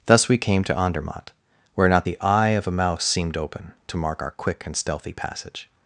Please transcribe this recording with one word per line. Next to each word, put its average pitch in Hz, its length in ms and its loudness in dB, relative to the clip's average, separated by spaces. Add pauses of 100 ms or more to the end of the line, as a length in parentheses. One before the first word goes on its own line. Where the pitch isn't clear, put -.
Thus 113 220 6
we 127 100 4
came 98 280 2
to - 120 0
Andermatt, 85 540 -4 (440)
where 92 140 6
not 90 160 6
the 87 160 -6
eye 104 300 2
of 104 180 0
a 90 40 -2
mouse 90 320 0
seemed 85 320 -2
open 78 360 -8 (160)
to - 80 -8
mark 78 260 -4
our 67 100 -6
quick - 340 -6
and 78 120 -8
stealthy - 360 -6
passage. - 560 -12 (160)